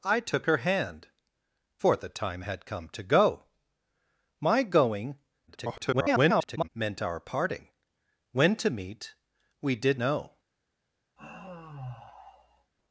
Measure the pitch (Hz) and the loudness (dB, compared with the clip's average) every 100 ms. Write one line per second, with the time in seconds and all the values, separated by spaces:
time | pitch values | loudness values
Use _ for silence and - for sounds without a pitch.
0 | 190 226 226 139 - 151 160 196 101 78 | 0 0 0 -2 2 2 2 0 -2 -8
1 | - _ _ _ _ _ _ _ 185 104 | -20 _ _ _ _ _ _ _ 2 2
2 | 90 - 101 90 92 95 - 101 82 - | -2 -6 -6 -6 -6 -8 -8 -10 -8 -14
3 | 95 151 208 - _ _ _ _ _ _ | 2 4 4 0 _ _ _ _ _ _
4 | _ _ _ _ 151 240 226 165 123 104 | _ _ _ _ 2 2 4 4 4 0
5 | 123 139 _ _ _ - 117 - - - | -6 -10 _ _ _ -10 -10 -6 -2 0
6 | - 262 156 214 - - - 113 107 98 | 2 4 6 4 0 -6 -6 -4 -4 -2
7 | 98 85 - 131 170 - - _ _ _ | -4 -4 -6 -4 -4 -6 -12 _ _ _
8 | _ _ _ 127 165 214 214 113 92 107 | _ _ _ 2 2 4 -2 -4 -8 -12
9 | - _ _ _ _ _ 143 120 135 135 | -16 _ _ _ _ _ -4 0 0 0
10 | 123 143 69 _ _ _ _ _ _ _ | 0 -2 -6 _ _ _ _ _ _ _
11 | _ _ - 170 185 170 160 143 127 113 | _ _ -20 -18 -16 -16 -16 -12 -12 -14
12 | - - - - _ _ _ _ _ | -18 -20 -20 -20 _ _ _ _ _